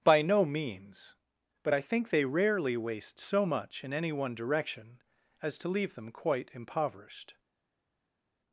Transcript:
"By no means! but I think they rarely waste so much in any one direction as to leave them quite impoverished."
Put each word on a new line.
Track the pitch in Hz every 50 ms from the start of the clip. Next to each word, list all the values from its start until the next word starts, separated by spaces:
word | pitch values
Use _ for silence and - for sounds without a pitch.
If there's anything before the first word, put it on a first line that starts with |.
| _
"By | 170 156 151 151
no | 170 202 208 185
means! | 147 143 156 156 123 98 92 98 101 - - - - - _ _ _ _ _ _ _ _ _
but | _ 151 143
I | 139
think | - - 226 233 226 -
they | - 151 139
rarely | 127 135 170 202 214 214 196 151 131 120
waste | 117 110 117 110 107 - - - -
so | - - - 202 202
much | 175 147 117 101 - - - -
in | 131
any | 139 151 170 165 151
one | 139 139 127 120
direction | 110 117 123 147 156 147 - - - 107 113 123 _ _ _ _ _ _ _ _ _
as | - 156 131
to | - - 175
leave | 185 208 202 - -
them | 127 110 113 -
quite | - - 165 143 127 - - -
impoverished." | 127 117 - - 165 151 135 101 95 104 - - - - - - _ _ _ _ _ _ _ _ _ _ _ _ _ _ _ _ _ _ _ _ _ _ _